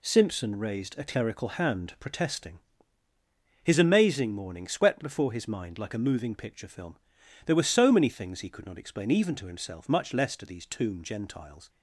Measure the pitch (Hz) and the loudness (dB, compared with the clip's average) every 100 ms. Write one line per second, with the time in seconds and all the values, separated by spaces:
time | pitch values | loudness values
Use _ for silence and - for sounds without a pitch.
0 | - 220 202 - 110 101 107 101 95 - | 4 4 4 0 -4 -4 -4 -4 -6 -10
1 | 143 131 113 - 120 - 170 95 87 - | -4 -2 -2 -2 -6 -2 -2 -2 -6 -10
2 | 139 - 165 - 87 87 _ _ _ _ | -12 -4 -4 -4 -12 -18 _ _ _ _
3 | _ _ _ _ _ _ - 165 170 202 | _ _ _ _ _ _ 2 6 8 8
4 | 214 139 117 101 95 87 90 - 202 - | 6 4 -2 -2 -8 -10 -10 4 4 4
5 | 147 - 139 110 110 101 87 87 101 113 | -8 -2 -2 -2 -6 -8 -8 -10 -6 -2
6 | 127 127 117 107 110 - 98 - 87 - | 0 0 -2 -8 -12 -14 -16 -14 -16 -16
7 | _ _ _ - - 160 160 - 254 226 | _ _ _ -12 2 2 4 6 8 8
8 | 151 - 90 92 90 - 92 87 - - | 4 0 -10 -10 -12 -12 -14 -14 -12 -6
9 | 101 190 180 147 92 87 - 82 - 165 | 0 2 2 -4 -8 -12 -12 -12 -2 -2
10 | - 127 139 - - 90 - - 117 92 | -2 -2 -2 -4 -12 -14 -14 -4 -4 -4
11 | 80 107 98 87 78 73 - _ | -8 -10 -10 -12 -16 -18 -20 _